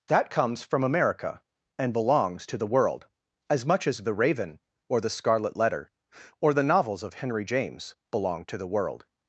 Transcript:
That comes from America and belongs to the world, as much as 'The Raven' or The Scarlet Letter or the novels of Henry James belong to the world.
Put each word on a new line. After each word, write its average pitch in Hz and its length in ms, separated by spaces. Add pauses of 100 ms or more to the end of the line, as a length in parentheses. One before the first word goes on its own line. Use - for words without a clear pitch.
That 180 240
comes 120 320
from 135 200
America 127 600 (340)
and 127 160
belongs 110 540
to - 100
the 104 140
world, 107 360 (440)
as 131 160
much 175 200
as 123 120
'The 107 160
Raven' 107 460 (280)
or 120 140
The 110 80
Scarlet 113 480
Letter 92 340 (480)
or 151 140
the 139 100
novels 131 400
of 92 120
Henry 113 280
James 101 520 (140)
belong 90 360
to - 100
the 92 120
world. 90 360 (240)